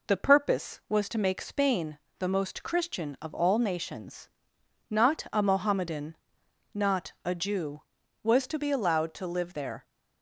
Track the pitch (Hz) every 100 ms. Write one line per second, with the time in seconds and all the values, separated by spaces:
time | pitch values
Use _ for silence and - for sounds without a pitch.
0 | - 196 - 285 285 147 - - _ 208
1 | 202 220 196 185 - - 277 214 156 151
2 | _ _ 185 190 190 - - 349 - -
3 | 151 139 156 156 175 220 226 175 - 127
4 | 101 - - _ _ _ _ _ _ 214
5 | 247 320 - 214 202 190 202 196 170 151
6 | 151 - _ _ _ _ _ 208 202 185
7 | - _ 180 175 196 202 151 147 _ _
8 | _ _ 220 240 - 294 285 277 190 160
9 | 165 - 180 180 175 156 135 110 _ _
10 | _ _